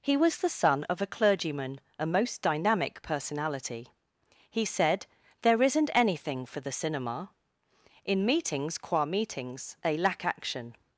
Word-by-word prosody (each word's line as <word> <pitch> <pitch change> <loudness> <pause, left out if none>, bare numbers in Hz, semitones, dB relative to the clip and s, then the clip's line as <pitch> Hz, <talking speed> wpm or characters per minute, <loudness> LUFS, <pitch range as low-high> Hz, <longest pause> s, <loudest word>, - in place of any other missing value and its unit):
He 280 0 +3
was 330 +2 +4
the 360 - +1
son 150 - +3
of 180 +2 -3
a 200 - 0
clergyman 155 - +1 0.2
a 155 - -1
most 190 +9 0
dynamic 170 +9 +1
personality. 145 -5 -4 0.6
He 225 0 -1
said - - +2 0.4
there 230 0 +6
isn't 295 +3 +4
anything 155 - +2
for 125 - -9
the 140 0 -7
cinema 140 +3 -4 0.7
in 195 0 +1
meetings 165 - 0
qua 160 -4 +1
meetings 140 - -4
they 160 -3 +1
lack 185 +1 +1
action. 120 -8 -4
160 Hz, 140 wpm, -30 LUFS, 140-215 Hz, 0.7 s, there